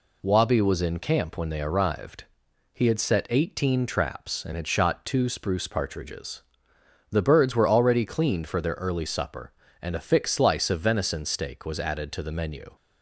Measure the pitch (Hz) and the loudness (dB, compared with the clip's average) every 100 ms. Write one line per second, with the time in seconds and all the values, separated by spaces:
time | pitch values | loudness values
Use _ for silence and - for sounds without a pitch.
0 | _ _ 95 104 113 120 98 90 87 85 | _ _ 2 4 6 4 4 2 0 -2
1 | - 156 80 - 80 78 76 90 92 64 | 0 0 -2 -4 -4 -4 -2 0 0 -2
2 | 50 - - _ _ _ _ _ 120 110 | -10 -16 -20 _ _ _ _ _ 2 2
3 | - 104 - 123 165 - 139 127 123 - | 2 0 2 0 0 0 0 0 0 0
4 | 73 - - - - 82 80 - 87 - | -2 -4 -10 -8 -6 -6 -2 2 2 0
5 | - 131 123 - 101 92 - - 71 - | -2 0 0 -2 -2 -2 -2 -4 -4 -8
6 | 67 53 - - _ _ _ _ _ _ | -12 -12 -14 -16 _ _ _ _ _ _
7 | _ 107 95 160 131 117 92 110 123 120 | _ 0 6 6 6 4 4 6 4 2
8 | 107 - 160 90 78 90 85 - 92 85 | 0 0 0 0 -2 -2 -2 -4 -4 -2
9 | 78 - 76 64 62 _ _ _ 87 82 | -4 -4 -6 -8 -14 _ _ _ -6 -6
10 | - 165 - - 123 80 - 85 98 113 | 0 0 0 2 2 2 -2 0 2 0
11 | 92 80 76 - 69 69 78 76 78 76 | -2 -4 -6 -6 -6 -6 -8 -4 -4 -4
12 | 76 - 78 80 80 73 - _ _ _ | -6 -6 -4 -4 -4 -8 -14 _ _ _